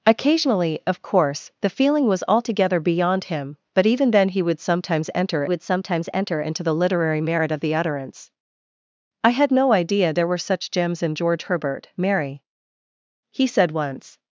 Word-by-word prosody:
Occasionally, 225 - +3
of 185 -1 -2
course, 155 -6 0
the 200 - +1
feeling 275 +5 +2
was 190 -3 +1
altogether 205 -4 +2
beyond 175 +3 0
him, 145 -4 -7 0.2
but 185 - +5
even 250 +4 +3
then 200 -4 +5
he 195 0 -1
would 170 -3 -1
sometimes 170 -2 -2
enter 175 -5 -1
would 175 +2 -2
sometimes 180 -2 -3
enter 180 -5 -2
into 155 +3 -5
the 165 -2 +1
literary 165 -2 +1
merit 160 -1 0
of 155 - -2
the 155 0 -1
utterance. 145 -5 -5 0.9
"I 230 - +7
had 280 +3 +2
no 260 -2 +4
idea 180 -2 +2
there 170 +1 +1
were 180 0 -1
such 185 +1 -3
gems 175 -2 -2
in 155 -2 -1
George 170 +1 -1
Herbert, 145 -6 -4
Mary!" 180 -7 -2 0.9
he 265 - 0
said 195 -9 +2
once. 150 -4 -6
175 Hz, 170 wpm, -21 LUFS, 160-195 Hz, 0.9 s, I